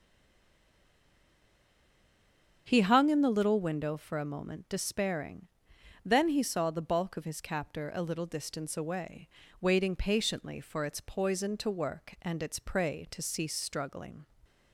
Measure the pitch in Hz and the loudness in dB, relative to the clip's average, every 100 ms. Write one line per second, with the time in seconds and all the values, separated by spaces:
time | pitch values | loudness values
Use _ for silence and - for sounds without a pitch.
0 | _ _ _ _ _ _ _ _ _ _ | _ _ _ _ _ _ _ _ _ _
1 | _ _ _ _ _ _ _ _ _ _ | _ _ _ _ _ _ _ _ _ _
2 | _ _ _ _ _ _ - 247 190 247 | _ _ _ _ _ _ 4 6 8 8
3 | 294 294 277 208 208 214 175 151 151 151 | 8 6 4 4 4 4 2 0 -2 -4
4 | - 156 147 143 175 156 - 190 - - | -4 -4 -4 -6 -8 -12 -6 -4 -4 -2
5 | 196 165 - 82 - _ _ - - - | -2 -2 -6 -12 -18 _ _ -20 -20 -14
6 | 185 240 330 285 240 180 165 160 156 170 | 4 4 6 2 2 0 0 -2 0 0
7 | 185 - 160 156 - 156 143 156 147 185 | 0 -6 -8 -8 -4 -6 -4 -8 -6 -4
8 | 165 165 170 156 - 160 156 - 156 185 | -4 -4 -4 -6 -6 -8 -6 -4 -4 -4
9 | - - - - - - 185 185 190 175 | -6 -12 -20 -20 -20 -2 4 4 4 0
10 | 196 220 - 160 156 147 - 160 147 - | 2 2 2 -4 -8 -10 -6 -4 -4 -6
11 | - - 190 185 202 208 220 185 143 - | -8 0 0 0 -2 -2 -4 -2 -2 -4
12 | - - 180 165 156 - - 196 165 156 | -14 -8 -4 -4 -4 -6 -4 0 0 -2
13 | 165 - - - 156 - - 156 139 - | -10 -8 -6 -4 -4 -4 -4 -6 -6 -8
14 | - 151 147 _ - _ _ | -12 -14 -20 _ -20 _ _